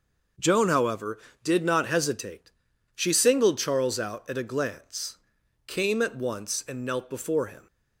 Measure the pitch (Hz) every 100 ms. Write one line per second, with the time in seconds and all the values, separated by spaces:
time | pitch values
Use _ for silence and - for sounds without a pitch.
0 | _ _ _ - 151 202 208 143 120 110
1 | 104 113 - _ 156 175 170 165 117 165
2 | 147 117 98 82 _ _ _ _ _ -
3 | 180 165 240 269 220 143 - 135 131 117
4 | 107 110 - 127 117 135 131 - _ -
5 | - - _ _ _ _ - - 196 220
6 | 233 135 127 104 104 - - 127 123 127
7 | - 131 - 156 107 87 - _ _ _